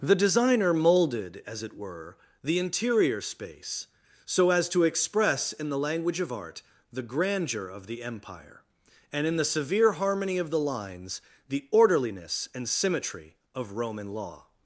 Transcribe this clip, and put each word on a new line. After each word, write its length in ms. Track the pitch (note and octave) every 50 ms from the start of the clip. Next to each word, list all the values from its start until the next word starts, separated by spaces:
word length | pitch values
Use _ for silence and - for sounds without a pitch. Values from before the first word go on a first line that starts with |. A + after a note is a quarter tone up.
| C#3
The 120 | C#3+ G3
designer 580 | F3 G3+ G3 E3 A#3 A#3+ B3+ B3+ A3+ G3 F3+ E3
molded, 680 | D#3+ D#3+ E3 F3+ F#3 F3 D3 B2 A2+ F#2+ F2+ E2+ G2+ -
as 160 | G2+ A2+ A2
it 160 | A2+ G#2+ -
were, 400 | G#2 G2+ F#2+ F2 E2 D#2+ E2+ - _ _ _ _ _ -
the 140 | C#3+ E3+
interior 640 | F3+ F3+ F3+ - - G#3+ B3 A#3+ A3 F3+ C#3 A2+ G#2
space, 640 | - - - - G#2+ F2 D2+ C#2+ - - - - - _ _ _ _ _ _ _ _
so 240 | - - F#3 F3+ F3+
as 180 | F3+ F3 E3+ F3
to 140 | - F3+ E3
express 720 | E3 - - - - - G#3+ A3 F3 C#3 C3+ - - -
in 160 | - D3+ D3+
the 80 | C#3+
language 420 | C#3 C#3+ D3 D#3+ E3+ E3 F3 D#3+ E3+
of 120 | F3+ B2+
art 320 | B2 G#2+ F2+ E2 - - _ _ _ _ _ _
the 120 | - C3 A#2+
grandeur 640 | A2 A#2+ D3 F3+ G3 G3+ G3 F3 C3 A2+ G#2+ F#2+
of 180 | F2+ F#2 G#2 F#2+
the 160 | F#2+ A#2 A#2
empire, 640 | A#2 A#2+ A#2 G#2 - - F#2 E2 C#2+ - - - _ _ _ _ _ _ _ _ _ _ -
and 140 | D3 D3+
in 100 | D#3+ E3
the 80 | E3 D3+
severe 460 | - - D#3 C#3+ B2+ F#3 G#3+ A3+ A3
harmony 480 | F#3 D3+ G3 G3 G3 G3 G3 F#3+ F#3 F3+
of 100 | F3 D3+
the 100 | D#3 D#3+
lines 640 | D3 C#3+ C3 A2+ G2+ F#2+ F#2 F2+ F#2 F#2 - - _ _ - _ _ -
the 180 | C3+ C#3+ - _
orderliness 760 | - A3 A3+ G#3 F3+ D3 B2+ A2+ G2+ F#2 E2+ - - - - - -
and 120 | B2+ B2
symmetry 680 | A#2 - - - F#3+ F3+ C#3 - - - F2 D#2 D#2 _ _ _ _ _
of 200 | C3 B2 G2+ G2
Roman 380 | A2+ A#2+ A#2 G#2+ G#2+ G2+ G2+
law. 360 | G2+ G#2+ G2+ F2 D#2+ D2 - _ _ _ _